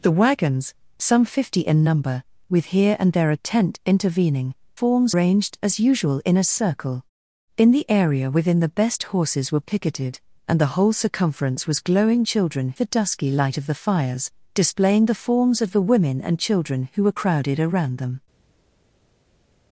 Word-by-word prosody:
The 185 - +4
wagons, 165 - +1 0.2
some 240 0 +3
fifty 230 -6 -2
in 155 -1 +2
number, 140 -5 0 0.3
with 175 -4 +1
here 200 +5 +2
and 185 -3 +2
there 165 -3 +2
a 150 - 0
tent 210 +2 -1
intervening, 175 -9 0 0.2
forms 245 -2 +1
arranged 180 +3 +1
as 205 0 0
usual 215 - +1
in 180 +1 +3
a 190 - +2
circle; 150 - -2 0.5
in 230 +2 +7
the 290 +3 +1
area 145 -10 +1
within 170 +3 +2
the 160 -2 -1
best 215 +4 0
horses 155 -8 -2
were 150 -1 -2
picketed, 150 -11 -4 0.3
and 165 - +2
the 145 -3 +1
whole 205 +4 +2
circumference 150 - -2
was 150 -2 -2
glowing 220 +6 +3
children 145 - -1
the 245 - -1
dusky 200 - -1
light 140 0 -1
of 140 - -7
the 150 - -2
fires, 140 -8 -2 0.2
displaying 195 +3 +3
the 225 -2 0
forms 245 -1 +1
of 220 -5 -2
the 205 - +2
women 175 - +1
and 170 -1 -2
children 145 - -1
who 200 - 0
were 205 - 0
crowded 145 -6 -1
around 160 -6 -1
them. 130 0 -7
175 Hz, 165 wpm, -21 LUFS, 145-210 Hz, 0.5 s, in